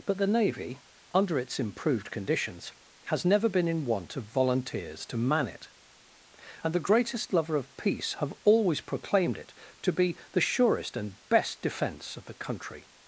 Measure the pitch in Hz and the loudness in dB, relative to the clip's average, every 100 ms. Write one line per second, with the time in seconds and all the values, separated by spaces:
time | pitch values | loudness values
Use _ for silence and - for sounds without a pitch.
0 | - 190 196 226 202 107 92 131 - - | -2 0 2 4 2 0 -6 -8 -14 -20
1 | - 185 196 151 120 - 113 - 160 117 | 0 2 2 0 -2 -2 -4 -2 0 0
2 | - 113 98 - - 87 - - - - | -2 -6 -2 -2 -2 -8 -14 -16 -20 -18
3 | - 151 175 202 214 180 170 165 131 104 | -4 0 4 4 4 2 0 0 0 -2
4 | 87 - 107 131 131 127 127 107 82 78 | -2 -10 -4 0 2 2 0 -6 -8 -10
5 | - 117 123 156 110 - - - - - | -6 -2 0 0 -2 -6 -20 -20 -20 -20
6 | - - - - - - 165 165 147 226 | -20 -20 -20 -20 -20 -6 -2 0 4 2
7 | 240 233 - 175 156 156 127 - 208 135 | 2 -4 0 0 2 -2 -4 -2 -2 0
8 | - - 143 - - 226 196 151 - 127 | -4 -4 -4 2 4 6 4 0 -4 -6
9 | - 196 170 95 - - - - - 170 | 2 2 2 -2 -8 -18 -20 -2 -2 2
10 | 180 - - 185 - - 247 104 85 117 | 0 -2 -4 -2 0 4 4 4 -2 -6
11 | 104 95 - 214 - - 160 - 123 78 | -6 -8 2 2 2 -4 -4 -2 -4 -4
12 | - - - - - 110 - 76 - - | -12 -12 -14 -10 -6 -6 -8 -12 -16 -20